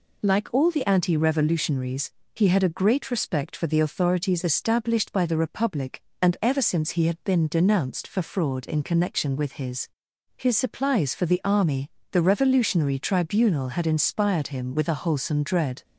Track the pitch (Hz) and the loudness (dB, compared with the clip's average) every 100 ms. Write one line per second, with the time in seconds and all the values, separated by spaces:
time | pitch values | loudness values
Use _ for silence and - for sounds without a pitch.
0 | _ _ 202 196 - 269 330 311 202 190 | _ _ 0 0 2 2 2 2 2 2
1 | 175 156 160 156 151 165 - 135 127 131 | 2 2 2 2 2 0 -2 -2 -2 -6
2 | - _ _ - 196 190 185 165 190 269 | -8 _ _ 0 2 4 0 2 0 0
3 | - 240 - 156 151 - 151 156 156 - | -2 -6 -2 -4 -4 -6 0 0 0 0
4 | 175 180 190 175 170 - - 233 233 226 | 0 0 0 -2 0 -2 0 -2 0 -2
5 | - 196 170 160 165 - 220 147 131 - | -2 -2 0 0 -2 -2 -2 -2 -6 -8
6 | _ _ 180 - 233 269 - 165 156 - | _ _ 0 2 0 0 0 -2 -2 0
7 | 165 165 - 180 156 165 185 208 131 - | 0 -2 -2 0 0 2 2 2 0 -6
8 | - - - - 151 131 - 151 - 170 | -6 -6 -4 -2 -2 -2 -2 -4 0 0
9 | 175 - 143 135 147 - 127 127 - _ | 0 -2 -4 -2 -4 -4 -6 -6 -10 _
10 | _ _ _ _ 254 233 254 - 277 247 | _ _ _ _ -2 0 -2 -2 0 0
11 | 139 - 165 180 196 208 170 135 139 - | 0 -2 0 0 2 2 2 0 -6 -14
12 | _ 185 170 202 269 262 226 175 143 135 | _ 2 2 2 2 2 2 0 0 -2
13 | - 185 170 208 233 151 131 165 160 156 | -2 -2 0 2 2 2 -2 -2 0 0
14 | - - 208 180 143 131 127 131 156 143 | 0 0 0 0 -2 -4 -4 -2 -2 -2
15 | 170 147 - 147 143 180 143 123 _ | -2 -2 0 -2 0 0 -2 -6 _